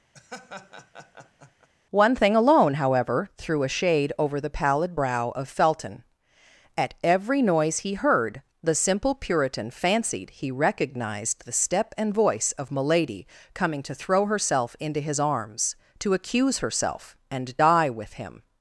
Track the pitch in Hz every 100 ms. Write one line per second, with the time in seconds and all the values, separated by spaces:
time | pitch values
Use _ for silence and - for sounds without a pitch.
0 | _ - _ 247 - 190 - - _ -
1 | - - - _ - _ _ _ _ 196
2 | 214 254 202 220 240 311 165 143 135 127
3 | 123 123 196 - - 156 131 - 185 156
4 | 143 - 147 143 147 - 143 139 175 156
5 | 135 123 120 123 135 - 165 156 107 104
6 | _ _ _ _ _ _ _ - 131 -
7 | 165 185 208 277 226 165 156 156 196 196
8 | 277 185 113 120 _ _ 160 156 - 196
9 | 175 175 - 170 135 - 113 - 175 220
10 | 226 95 92 - 139 131 165 214 143 127
11 | 110 104 110 - - - - 180 - -
12 | 214 202 202 107 - - 131 139 139 170
13 | 151 98 - - - - 175 147 135 143
14 | - 190 208 214 - 139 120 - 156 151
15 | 151 143 147 131 110 104 - - _ _
16 | 208 185 - 240 269 - 120 - 98 -
17 | - _ _ 135 127 123 156 170 151 110
18 | 104 - 98 58 _ _